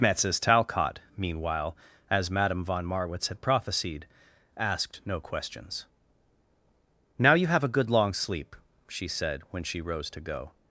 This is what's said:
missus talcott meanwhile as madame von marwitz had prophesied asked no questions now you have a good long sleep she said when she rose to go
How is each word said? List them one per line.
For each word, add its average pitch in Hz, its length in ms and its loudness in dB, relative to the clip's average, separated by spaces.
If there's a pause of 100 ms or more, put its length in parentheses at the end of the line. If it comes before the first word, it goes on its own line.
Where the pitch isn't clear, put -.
missus 101 380 2
talcott 113 600 2 (160)
meanwhile 80 640 -2 (320)
as 95 220 2
madame 95 340 2
von 90 200 -2
marwitz 90 420 -2
had - 120 -8
prophesied 101 680 -2 (500)
asked 101 480 -4
no 92 160 -2
questions - 640 -8 (1300)
now 135 160 8
you 180 100 4
have 165 180 4
a 123 120 -2
good 127 160 2
long 104 220 6
sleep 85 420 -4 (320)
she - 200 -6
said 78 440 -4
when 90 120 -6
she 85 160 -6
rose 80 300 -6
to 78 120 -12
go 73 300 -8 (180)